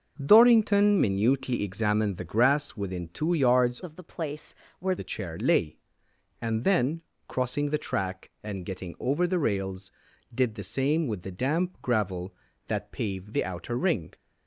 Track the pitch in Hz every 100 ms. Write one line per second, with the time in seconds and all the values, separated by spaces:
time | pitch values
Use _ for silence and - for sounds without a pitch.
0 | _ - 139 214 240 226 214 202 208 202
1 | 113 98 113 135 - 120 101 98 107 104
2 | 107 90 92 110 127 147 - - 98 90
3 | 85 - 160 170 123 127 123 123 156 160
4 | 170 - 156 151 - - - _ 190 185
5 | 92 - 92 82 127 160 78 - _ _
6 | _ _ _ _ 113 113 143 175 127 165
7 | _ _ - - 123 - 147 147 - 113
8 | 95 95 - _ 104 98 90 90 90 -
9 | 123 147 175 180 131 98 95 95 - _
10 | _ _ _ 117 123 107 95 - 135 160
11 | 147 101 95 92 131 160 180 - - 113
12 | 98 90 92 _ _ _ - 104 - -
13 | 110 95 98 135 92 87 - 120 180 113
14 | 82 - _ _